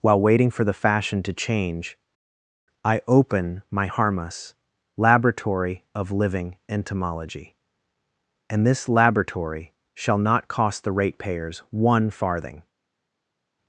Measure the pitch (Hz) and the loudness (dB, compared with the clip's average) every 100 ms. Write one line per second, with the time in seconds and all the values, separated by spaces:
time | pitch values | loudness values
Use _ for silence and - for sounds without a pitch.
0 | 110 101 104 117 123 - 104 98 107 107 | 4 4 6 4 2 0 -2 0 0 0
1 | - 101 95 87 - 110 92 82 - - | -2 -4 -4 -6 -4 -2 -2 -6 -10 -18
2 | _ _ _ _ _ _ _ _ 110 110 | _ _ _ _ _ _ _ _ -2 -2
3 | - 131 131 101 87 90 _ 101 98 - | 4 4 4 -2 -2 -8 _ -4 -4 0
4 | 107 95 85 - - _ _ _ _ - | 0 0 -6 -12 -18 _ _ _ _ 0
5 | 113 120 120 113 110 95 90 92 _ 107 | 6 6 4 0 -4 -2 -2 -6 _ -8
6 | 95 101 104 92 87 90 - 107 101 98 | -4 -2 0 -2 -6 -12 -6 -6 -4 -4
7 | 90 82 80 71 - _ _ _ _ _ | -4 -6 -10 -14 -18 _ _ _ _ _
8 | _ _ _ _ _ 107 117 131 - 117 | _ _ _ _ _ 2 2 2 0 4
9 | 117 107 95 92 80 80 87 _ _ - | 4 4 -2 -4 -6 -8 -12 _ _ -8
10 | - 101 107 117 - - 110 - 107 95 | -2 2 2 0 -2 -2 -2 -2 -4 -2
11 | 98 - 104 87 82 87 _ 107 113 117 | -2 -4 -8 -6 -8 -12 _ 0 2 2
12 | 110 - 95 87 71 73 _ _ _ _ | 0 -2 -4 -4 -8 -16 _ _ _ _
13 | _ _ _ _ _ _ | _ _ _ _ _ _